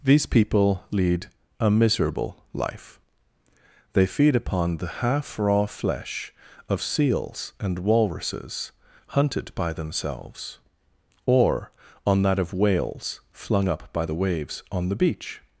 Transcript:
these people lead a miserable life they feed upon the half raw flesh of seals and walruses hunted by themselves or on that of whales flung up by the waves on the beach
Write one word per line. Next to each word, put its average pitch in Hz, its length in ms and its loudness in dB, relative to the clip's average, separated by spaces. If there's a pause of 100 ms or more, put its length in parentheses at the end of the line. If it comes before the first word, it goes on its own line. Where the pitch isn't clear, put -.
these 139 220 4
people 101 640 2
lead 90 380 2 (320)
a 113 100 2
miserable 92 760 0 (100)
life - 460 -8 (920)
they 95 140 4
feed 143 280 2
upon 87 420 0
the 85 100 -8
half 131 500 -4
raw 101 300 2
flesh - 680 -6 (340)
of 98 140 -2
seals - 800 -2
and 92 180 -2
walruses 95 960 -2 (380)
hunted - 440 -2
by 85 200 -2
themselves 78 840 -8 (680)
or 98 480 2 (340)
on 98 160 4
that 95 160 2
of 87 140 -2
whales 92 680 -2 (140)
flung 98 340 0
up 82 240 -4
by 82 140 -2
the 78 120 -2
waves 85 560 -4
on 90 200 -2
the 101 60 -2
beach - 440 -2 (200)